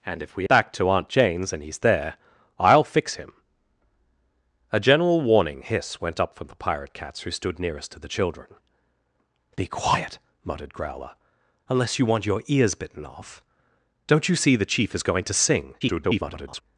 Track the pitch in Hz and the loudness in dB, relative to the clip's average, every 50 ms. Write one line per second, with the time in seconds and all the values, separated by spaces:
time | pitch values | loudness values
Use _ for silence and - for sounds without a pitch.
0 | _ 95 87 80 76 - - - 90 - 131 120 - - - - 95 92 95 92 | _ -8 -8 -8 -10 -10 -6 -6 2 4 4 4 4 2 -4 0 2 4 4 2
1 | 82 _ - 135 123 95 85 87 95 92 - 78 73 78 - - - 117 101 82 | 0 _ 2 4 4 4 2 -2 -4 -6 -6 -10 -10 -12 -10 0 2 2 2 2
2 | 73 80 - _ _ _ _ _ _ _ _ - 92 113 127 151 147 - - 160 | -2 -6 -10 _ _ _ _ _ _ _ _ 2 6 6 6 6 4 2 -2 -2
3 | - - - - - - _ _ _ _ _ _ _ _ _ _ _ _ _ _ | -2 -2 -12 -12 -14 -18 _ _ _ _ _ _ _ _ _ _ _ _ _ _
4 | _ _ _ _ _ _ _ _ _ _ _ _ _ _ - 110 101 127 139 156 | _ _ _ _ _ _ _ _ _ _ _ _ _ _ -4 2 4 4 4 6
5 | 175 175 170 165 143 117 110 107 87 76 71 67 - - 110 92 - - - - | 4 2 2 2 4 6 6 6 6 2 -4 -10 -6 -4 -4 -4 -4 -6 -10 -6
6 | - 85 82 - 90 - _ - 82 76 - _ - 95 82 73 69 69 _ - | -6 -6 -2 -2 -4 -4 _ -16 -16 -16 -14 _ -4 -4 -4 -4 -6 -12 _ -14
7 | 82 69 - - - 90 82 - - 92 87 92 90 85 76 73 - - - - | -14 -14 -12 -12 -10 -10 -10 -6 -6 -6 -6 -4 -6 -6 -6 -8 -14 -16 -16 -18
8 | - 76 - - 98 87 80 69 - _ - _ _ _ _ _ _ _ _ _ | -14 -10 -4 -2 -2 -2 -2 -8 -20 _ -20 _ _ _ _ _ _ _ _ _
9 | _ _ _ _ _ _ _ _ _ _ _ - 95 - - - - - - - | _ _ _ _ _ _ _ _ _ _ _ -6 -6 -6 -6 -4 0 0 0 0
10 | - - - - _ _ _ _ _ 85 80 - 76 69 _ - 80 73 65 67 | -2 -8 -14 -20 _ _ _ _ _ -10 -8 -8 -10 -14 _ -10 -8 -8 -8 -12
11 | 64 62 - _ _ _ _ _ _ _ _ _ _ _ 131 127 123 113 - - | -14 -16 -18 _ _ _ _ _ _ _ _ _ _ _ 0 0 0 0 0 0
12 | 131 110 113 110 92 104 95 110 - - 147 139 123 101 - _ - - - 76 | 2 2 2 0 0 -2 -2 -2 -2 0 2 4 4 2 2 _ -10 -12 -12 -14
13 | 73 65 62 - 92 - - - _ _ _ _ _ _ _ _ _ _ _ _ | -16 -14 -16 -18 -18 -18 -20 -20 _ _ _ _ _ _ _ _ _ _ _ _
14 | _ - 151 156 - - 180 - - 151 131 110 98 - - - 110 - - 90 | _ 2 2 2 4 0 0 2 4 4 4 4 2 -2 0 -2 -2 -2 -2 -4
15 | - - 87 92 95 - 95 - - - 147 95 69 65 - _ - 127 92 82 | -2 0 0 0 -2 -2 -2 0 2 2 2 0 -2 -8 -10 _ -2 -2 -2 0
16 | - 95 87 - 82 80 80 - 76 69 - - _ _ _ | 0 0 0 0 -2 -6 -8 -12 -14 -14 -14 -18 _ _ _